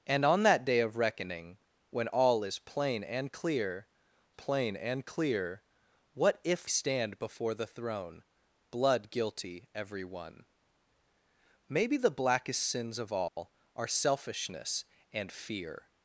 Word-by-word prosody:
And 140 +1 +4
on 180 +8 +6
that 195 - +7
day 125 -3 +5
of 115 -1 +1
reckoning, 90 -6 -2 0.3
when 115 -2 -2
all 125 -3 +5
is 95 -1 -3
plain 135 -7 -2
and 130 +6 -4
clear 165 -4 -2 0.4
plain 130 -7 -1
and 125 +5 -4
clear, 135 - -2 0.5
What - - +4
if 175 0 0
stand 120 -8 +1
before 115 -1 -3
the 110 0 -5
Throne, 105 -9 -7 0.5
blood 120 -4 +2
guilty 100 -6 -4
every 100 -2 -7
one?... 90 -3 -13 1.2
Maybe 225 - +2
the 255 - +4
blackest 130 -1 +2
sins 115 -2 +1
of 120 -4 -6
all - - -3 0.2
are - - -4
Selfishness - - +1 0.3
and - - -4
Fear. - - -9
120 Hz, 130 wpm, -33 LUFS, 105-135 Hz, 1.2 s, that